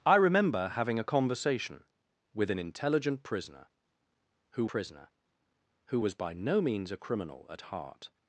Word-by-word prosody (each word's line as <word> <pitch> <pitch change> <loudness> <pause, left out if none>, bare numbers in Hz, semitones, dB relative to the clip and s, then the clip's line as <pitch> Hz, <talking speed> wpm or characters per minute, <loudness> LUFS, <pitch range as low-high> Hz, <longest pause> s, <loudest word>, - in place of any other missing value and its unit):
I 195 - +9
remember 185 - +5
having 115 +2 0
a 110 - 0
conversation 130 -1 0 0.5
with 105 -1 0
an 100 - 0
intelligent 140 - 0
prisoner - - -7 0.9
who 115 - 0
prisoner 110 - -5 0.8
who 125 - +1
was 105 -5 0
by 85 - -5
no 110 - +2
means 100 - -1
a - - -5
criminal - - -6
at - - -12
heart. - - -10
120 Hz, 145 wpm, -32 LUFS, 105-145 Hz, 0.9 s, I